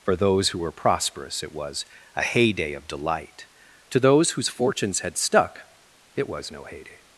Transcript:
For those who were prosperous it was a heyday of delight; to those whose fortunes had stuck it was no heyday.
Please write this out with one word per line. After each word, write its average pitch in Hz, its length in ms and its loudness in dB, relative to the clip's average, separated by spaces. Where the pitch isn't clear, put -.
For 95 120 2
those 95 340 4
who 95 100 -4
were 82 120 -6
prosperous - 720 -2
it - 80 -12
was 73 340 -8
a 73 80 -2
heyday 92 500 2
of 71 140 -12
delight; 78 600 -6
to 131 100 0
those 139 320 6
whose - 180 -4
fortunes 117 520 -2
had - 160 -6
stuck - 440 2
it 139 140 -2
was 73 240 -8
no 71 140 -16
heyday. - 400 -18